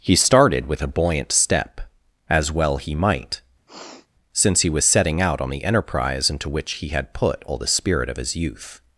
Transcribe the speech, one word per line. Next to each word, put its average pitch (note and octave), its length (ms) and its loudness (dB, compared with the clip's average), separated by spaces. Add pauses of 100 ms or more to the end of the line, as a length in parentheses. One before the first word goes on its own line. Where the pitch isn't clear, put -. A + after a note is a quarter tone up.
He F#2+ 120 4
started G2+ 500 4
with C#2+ 160 -2
a D2 60 -2
buoyant D#2+ 440 -2
step, - 520 0 (480)
as D#2+ 200 2
well D#2 280 0
he D2+ 180 -6
might, E2 460 -2 (920)
since - 280 2
he F2 80 2
was D2+ 160 0
setting F2 360 2
out D#2+ 180 0
on C2 120 -4
the C#2 120 -8
enterprise C2+ 640 0
into D2 200 -4
which D2 240 -4
he D#2+ 160 -8
had C#2 240 -4
put - 320 -2
all C2+ 120 -4
the - 80 -8
spirit C#2 440 0
of B1+ 80 -6
his - 180 -6
youth. - 460 -6 (180)